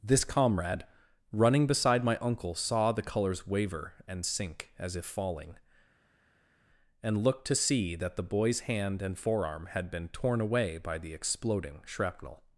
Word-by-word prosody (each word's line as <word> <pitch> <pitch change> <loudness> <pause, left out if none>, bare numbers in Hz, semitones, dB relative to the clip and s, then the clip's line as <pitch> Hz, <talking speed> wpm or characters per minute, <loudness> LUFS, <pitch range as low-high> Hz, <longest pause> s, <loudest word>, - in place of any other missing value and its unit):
This 130 +5 +6
comrade, 90 - +1 0.4
running 120 +7 +6
beside 130 -4 +5
my 115 -1 +3
uncle, 115 -8 -3
saw 110 +7 +3
the 110 -2 -3
colors 95 -4 -2
waver 100 0 -3
and 90 -1 -5
sink 90 -4 -3
as 90 0 -6
if 85 - -6
falling, 95 -6 -6 1.4
and 110 -1 0
looked 130 0 +2
to 140 - +3
see 110 -12 +3
that 90 +1 -5
the - - -3
boy's 110 +5 +2
hand 100 -5 -2
and 95 -1 -5
forearm 85 -7 -2
had 90 -2 -5
been 85 -1 -7
torn 120 +3 0
away 110 -6 +1
by 80 -1 -6
the 80 -1 -11
exploding 85 -4 -2
shrapnel. - - -6
100 Hz, 155 wpm, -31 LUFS, 90-115 Hz, 1.4 s, This